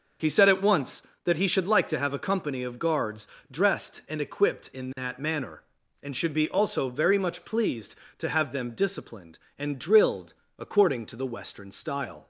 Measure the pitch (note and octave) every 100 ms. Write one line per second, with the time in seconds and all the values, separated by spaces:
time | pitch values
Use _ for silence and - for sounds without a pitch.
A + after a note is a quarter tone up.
0 | _ _ D#3 C#3+ G3 F#3+ G3+ F#3 B2+ -
1 | - _ - E2+ G3 - F2 G#3 - C3+
2 | C#3+ C#3 - F#3+ D3+ C3 B2 B2 E3 D3+
3 | A2+ G#2+ - - _ B2+ G3 C#3 - -
4 | - D3+ C#3+ - G3 C3+ - C3+ B2+ C3
5 | B2+ - D3+ D#3+ G#2 D#2 _ _ _ _
6 | C#3+ C3+ E3 D3+ D3+ F#3+ G#3 - C3 B2
7 | E3 G3+ F#3 - - A3+ G#3 A#2+ G#2 -
8 | - _ D#3 D#3+ C#3+ C3 A#2+ A#2 F#3+ -
9 | - G#2+ E2+ D#2+ _ _ D3 C#3 D3+ G#3+
10 | E3 G2+ E2+ _ _ - A#2 G3+ F#3 B2
11 | A2 A#2 C3 G#2+ G2 - G2 - - C#3+
12 | A2+ D#2+